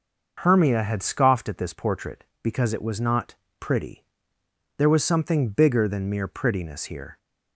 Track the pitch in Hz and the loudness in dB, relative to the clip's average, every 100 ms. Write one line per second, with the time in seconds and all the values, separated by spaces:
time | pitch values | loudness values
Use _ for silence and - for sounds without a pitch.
0 | _ _ _ - 170 190 151 113 104 107 | _ _ _ -4 2 4 4 2 0 -4
1 | - - 135 127 - 95 90 - 110 95 | -6 2 4 4 -2 -6 -6 -4 -4 -4
2 | - 55 _ _ 113 - 120 107 110 104 | -6 -14 _ _ -6 -2 -2 -2 -6 -4
3 | 120 120 - - _ _ - 123 65 - | 0 -2 -4 -18 _ _ -2 -2 -2 -14
4 | _ _ _ _ _ _ _ - 147 156 | _ _ _ _ _ _ _ 0 2 2
5 | - 165 156 160 120 101 156 120 107 101 | 2 0 2 0 0 4 4 4 0 0
6 | 98 101 98 - 127 98 82 71 - 76 | -4 -4 -6 -2 -2 -2 -8 -10 -10 -12
7 | 69 - _ _ _ | -12 -18 _ _ _